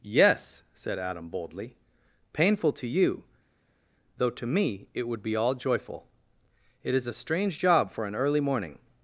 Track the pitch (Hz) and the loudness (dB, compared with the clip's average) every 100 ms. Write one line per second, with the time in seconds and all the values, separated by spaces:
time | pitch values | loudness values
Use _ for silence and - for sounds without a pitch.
0 | 104 117 196 - - - _ - 113 95 | 2 6 6 4 -6 -18 _ -10 -6 -4
1 | 92 87 82 90 82 90 120 - _ _ | -4 -6 -6 -6 -6 -8 -10 -12 _ _
2 | _ _ _ - 180 214 156 - 120 156 | _ _ _ 0 2 4 0 0 -2 2
3 | 170 - - _ _ _ _ _ _ _ | 2 0 -12 _ _ _ _ _ _ _
4 | _ - 123 123 120 175 165 98 - 123 | _ -2 -2 -2 -2 0 0 -2 -8 -6
5 | 120 113 107 110 117 131 135 120 - 82 | -4 -4 -2 0 0 0 0 -2 -2 -12
6 | - _ _ _ _ _ _ _ 127 131 | -14 _ _ _ _ _ _ _ -2 0
7 | 120 - - 165 202 156 180 165 101 - | -2 -8 -4 -2 -2 0 4 4 2 -4
8 | 104 107 139 147 143 127 82 73 _ _ | -4 -2 0 2 2 0 -2 -10 _ _